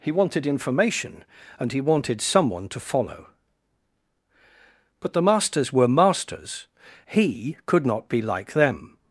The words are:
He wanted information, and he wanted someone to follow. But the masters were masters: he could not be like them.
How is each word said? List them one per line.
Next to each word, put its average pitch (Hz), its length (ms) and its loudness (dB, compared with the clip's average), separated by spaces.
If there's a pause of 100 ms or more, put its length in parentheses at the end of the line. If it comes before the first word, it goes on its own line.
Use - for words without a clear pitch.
He 151 100 -4
wanted 165 360 0
information, 143 760 -2 (340)
and 120 160 -6
he 135 80 -2
wanted 139 400 0
someone 101 480 0
to 113 100 -10
follow. 98 480 -4 (1700)
But - 100 -6
the 170 100 0
masters 190 520 0
were 127 140 6
masters: - 800 0 (380)
he 143 600 0
could 165 200 2
not 113 220 0
be 117 140 0
like 98 320 -6
them. 147 460 0 (120)